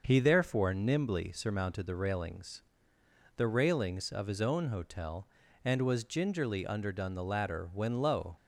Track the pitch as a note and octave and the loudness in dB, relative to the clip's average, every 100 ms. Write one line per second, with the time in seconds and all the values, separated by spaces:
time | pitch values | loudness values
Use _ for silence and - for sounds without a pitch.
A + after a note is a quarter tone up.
0 | - C3 C3 F3+ E3+ A2+ F#2+ F#2+ G#2+ D3 | 6 6 8 4 4 2 2 2 2 2
1 | C3 F2+ F2 - A2+ G2+ F#2 F2 F#2 F2+ | 2 -2 -2 -4 -2 0 -2 -4 -6 -2
2 | G2 F#2+ E2+ F#2 F#2 - _ _ _ _ | 0 0 -4 -8 -14 -16 _ _ _ _
3 | _ _ - - A#2 A#2 D#3 D#3+ F#2+ F#2 | _ _ -18 -2 0 4 4 2 0 -2
4 | - G#2 G2+ G2 A2 E3 D#3 G#2 F2 - | -6 -6 -4 0 0 0 -2 -4 -6 -8
5 | D#2+ E2+ - _ _ - B2 B2+ B2+ B2 | -6 -8 -12 _ _ -6 -2 2 2 0
6 | A2 D#3+ F#3+ F3 B2+ G2 - G#2+ G#2 F#2+ | 0 -2 0 0 0 0 -2 -2 -2 -4
7 | F#2+ F#2 F2+ G#2 G2+ E2 F2 F#2+ A2 A#2+ | -4 -4 -2 0 0 -4 -6 -4 -2 0
8 | D3 A2+ F2 E2+ | 0 0 -4 -12